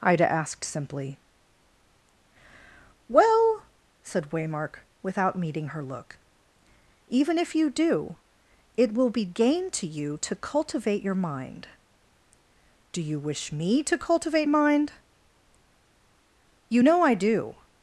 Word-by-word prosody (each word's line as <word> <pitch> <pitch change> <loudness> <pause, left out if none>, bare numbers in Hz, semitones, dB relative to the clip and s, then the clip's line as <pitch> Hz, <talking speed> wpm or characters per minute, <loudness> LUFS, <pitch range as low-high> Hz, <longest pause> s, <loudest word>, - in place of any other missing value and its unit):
Ida 175 -2 +5
asked 160 -3 -3
simply. 140 -2 -7 1.9
"Well," 450 -1 +5 0.4
said 165 -7 -5
Waymark, 155 -2 -5 0.2
without 190 0 -1
meeting 160 -4 -5
her 150 +1 -9
look, 130 -2 -13 0.9
"even 295 +8 +2
if 345 -1 -1
you 315 -1 +2
do, 315 +5 0 0.6
it 240 -1 +3
will 250 +1 +2
be 220 -1 -2
gain 250 - +1
to 215 - -3
you 150 -2 -7
to 205 - -3
cultivate 255 - -2
your 195 -1 -2
mind?" 155 -9 -6 1.2
"Do 175 - -5
you 150 -2 -5
wish 150 0 -6
me 185 - +1
to 345 +4 +1
cultivate 325 -3 +1
mind?" 295 0 +3 1.8
"You 240 +1 +5
know 330 +6 +7
I 270 -7 +6
do." 210 +2 0
205 Hz, 120 wpm, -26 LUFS, -, 1.9 s, know